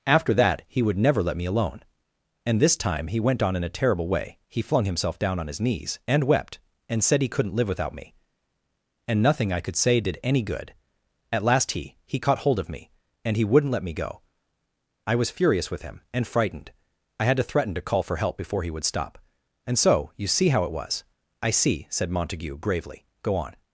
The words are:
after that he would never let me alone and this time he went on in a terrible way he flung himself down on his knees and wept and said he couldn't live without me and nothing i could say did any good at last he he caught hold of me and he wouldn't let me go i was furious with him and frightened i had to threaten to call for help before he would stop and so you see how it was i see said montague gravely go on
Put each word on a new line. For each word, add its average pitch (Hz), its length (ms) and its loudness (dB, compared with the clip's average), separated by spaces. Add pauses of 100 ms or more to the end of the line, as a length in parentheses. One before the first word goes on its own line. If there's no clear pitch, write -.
after 143 260 4
that 98 340 2
he - 140 -2
would 107 160 2
never 123 240 4
let 82 160 0
me 85 80 -4
alone 95 380 -2 (640)
and 113 140 2
this 156 160 4
time 80 320 -2
he 104 120 -2
went 120 240 0
on 92 120 0
in 87 80 0
a 85 60 -4
terrible 87 380 0
way 76 400 -2
he - 140 -4
flung 123 240 0
himself 87 340 -2
down 95 200 -2
on 80 80 -6
his 71 120 -10
knees 110 480 -4
and 143 160 2
wept - 360 0 (300)
and 113 140 0
said 139 180 2
he 131 80 0
couldn't 104 260 -2
live 117 120 0
without 85 260 -4
me - 220 -16 (920)
and 107 140 2
nothing 110 320 4
i 87 80 0
could - 140 -6
say 123 240 4
did 98 240 -2
any 131 180 2
good 90 320 -6 (580)
at 107 120 -2
last 123 280 2
he - 240 -8 (100)
he 135 140 -4
caught 135 200 2
hold 135 180 2
of 90 120 -4
me - 220 -12 (320)
and 107 140 0
he 113 80 4
wouldn't 139 260 6
let 113 120 -2
me 87 100 -6
go - 280 -6 (840)
i 113 100 0
was 120 140 2
furious 120 400 2
with 85 140 -6
him - 180 -14 (120)
and 123 120 -2
frightened 104 460 -2 (480)
i 110 60 0
had 127 120 2
to 127 60 0
threaten 110 320 -2
to 87 60 -4
call 98 200 -2
for 87 160 -4
help 92 220 -4
before 92 260 -4
he 87 80 -4
would 78 140 -6
stop - 320 -6 (500)
and 123 100 0
so 92 380 2
you 101 120 -6
see 185 220 2
how 120 140 2
it 78 80 -4
was - 320 -6 (400)
i 113 80 0
see 95 380 0
said 90 200 -2
montague 82 500 -4
gravely 80 460 -4 (160)
go 101 140 0
on 69 200 -4 (180)